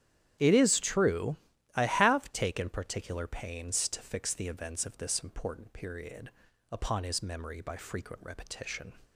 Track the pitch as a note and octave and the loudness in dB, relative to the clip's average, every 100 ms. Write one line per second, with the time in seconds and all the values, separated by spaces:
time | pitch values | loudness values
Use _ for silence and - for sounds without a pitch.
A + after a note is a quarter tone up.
0 | _ _ _ _ D3 A3+ B3+ - - F#3+ | _ _ _ _ 8 10 8 4 2 4
1 | F#3 E2+ G#2 - _ _ _ - B2 - | 4 4 -2 -4 _ _ _ 0 2 6
2 | G#3 C#4 - - F#2+ - F#2 - F2+ - | 6 6 0 -2 0 0 -4 -4 -4 -6
3 | - F2 E2+ - F2+ E2+ E2+ - - - | -4 -4 -4 -6 -8 -8 -2 -2 -2 -6
4 | - F#2 - - F2+ D#2+ E2+ E2 - - | -6 -4 -4 -2 -4 -4 -6 -4 -6 -6
5 | F2 - - - F#2+ E2 D#2+ - F#2 E2+ | -4 -4 -4 -6 -6 -8 -14 -10 -8 -8
6 | D#2+ - - _ _ _ _ A2+ - G#2 | -10 -12 -14 _ _ _ _ -6 0 0
7 | F2+ F2 F#2+ E2 D#2+ D#2+ - E2 - F2 | 0 -4 -4 -6 -8 -8 -8 -8 -6 -8
8 | - - - F2+ - - - - - - | -8 -12 -12 -12 -12 -10 -8 -8 -10 -18
9 | - | -20